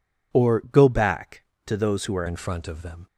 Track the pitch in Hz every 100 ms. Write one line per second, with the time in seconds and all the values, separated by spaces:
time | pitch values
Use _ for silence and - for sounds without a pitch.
0 | _ _ _ 127 120 113 - 147 139 117
1 | 104 - - - _ _ - 104 107 101
2 | - 95 87 85 - 87 85 80 85 85
3 | 87